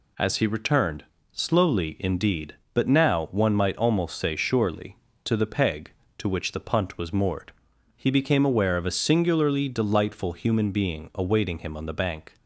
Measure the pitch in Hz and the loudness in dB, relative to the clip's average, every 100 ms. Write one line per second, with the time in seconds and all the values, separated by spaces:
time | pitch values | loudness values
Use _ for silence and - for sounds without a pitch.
0 | _ - 95 - 110 110 - 147 90 76 | _ -4 -2 0 -2 -2 0 0 0 -4
1 | - _ _ - - 165 180 107 80 76 | -14 _ _ -10 0 4 4 2 -2 -2
2 | 95 90 107 85 78 - _ - 107 147 | -2 2 0 0 -6 -16 _ -2 2 4
3 | 156 87 80 98 107 104 98 - 117 104 | 4 0 -2 0 2 4 0 2 0 2
4 | 85 - 85 80 - 127 98 82 - - | -2 -2 -2 -2 0 0 0 -4 -14 -18
5 | _ _ - 110 107 - 123 76 73 _ | _ _ -2 0 0 0 0 -2 -12 _
6 | _ - 101 92 - 92 - 113 92 - | _ -6 -4 -2 -4 -8 -2 0 0 -6
7 | 85 98 98 76 - _ _ _ _ _ | -2 0 0 -2 -12 _ _ _ _ _
8 | 135 135 135 139 139 113 95 87 87 - | 0 0 2 2 2 2 2 0 -2 -4
9 | - 160 170 160 151 139 139 120 104 107 | 2 2 2 2 0 0 -2 -2 2 2
10 | 107 - 90 85 113 110 107 98 95 78 | 0 -2 -6 -2 0 2 2 0 -2 -4
11 | 80 - 92 110 90 82 80 78 78 78 | -8 -4 0 0 0 -4 -6 -6 -6 -2
12 | 92 78 - _ | -4 -4 -12 _